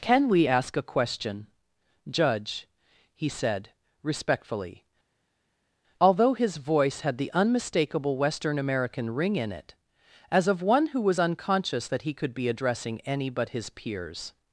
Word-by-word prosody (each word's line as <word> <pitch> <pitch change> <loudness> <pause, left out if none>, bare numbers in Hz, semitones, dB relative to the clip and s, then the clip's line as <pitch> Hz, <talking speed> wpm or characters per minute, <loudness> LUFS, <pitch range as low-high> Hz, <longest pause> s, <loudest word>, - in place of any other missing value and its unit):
"Can 255 +3 +5
we 170 -6 +6
ask 130 +3 +1
a 140 - -3
question, 110 -4 -2 0.6
Judge?" 105 -1 0 0.5
he 150 - -3
said, 110 -6 -3 0.3
respectfully, 155 0 -3 1.1
although 195 +8 +7
his 230 -8 0
voice 145 0 +1
had 135 -3 -1
the 140 - -3
unmistakable 160 - +1
Western 145 +1 0
American 130 -3 -2
ring 175 - 0
in 110 - -3
it, 85 - -15 0.5
as 185 +3 +4
of 195 -3 +2
one 250 +11 +5
who 270 -5 -3
was 190 -3 +3
unconscious 170 -6 0
that 130 - -3
he 155 -1 -4
could 125 - -5
be 125 +1 -4
addressing 120 -2 -2
any 140 -1 -3
but 120 -3 -3
his 115 -5 -7
peers. 90 -8 -9
140 Hz, 145 wpm, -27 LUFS, 120-185 Hz, 1.1 s, although